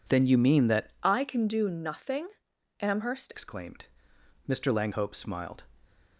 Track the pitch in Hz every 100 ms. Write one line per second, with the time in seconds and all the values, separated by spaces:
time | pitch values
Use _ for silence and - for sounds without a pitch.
0 | _ 135 131 127 127 156 117 110 - _
1 | 190 214 277 240 214 220 208 165 160 151
2 | - 269 359 - _ _ _ _ 202 202
3 | 233 262 - - - 101 87 - - _
4 | _ _ - _ - 131 139 110 104 98
5 | 101 - - 87 85 - - _ _ _
6 | _